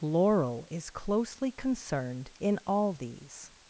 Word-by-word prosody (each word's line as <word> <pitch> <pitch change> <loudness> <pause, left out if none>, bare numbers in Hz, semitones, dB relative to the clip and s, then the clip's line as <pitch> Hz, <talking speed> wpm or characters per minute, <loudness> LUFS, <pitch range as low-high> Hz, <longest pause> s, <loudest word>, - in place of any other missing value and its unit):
Laurel 160 - +4
is 165 0 -7
closely 230 +5 -1
concerned 140 - -3
in 205 0 +2
all 200 +1 +3
these. 125 -8 -11
190 Hz, 115 wpm, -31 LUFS, 135-210 Hz, -, Laurel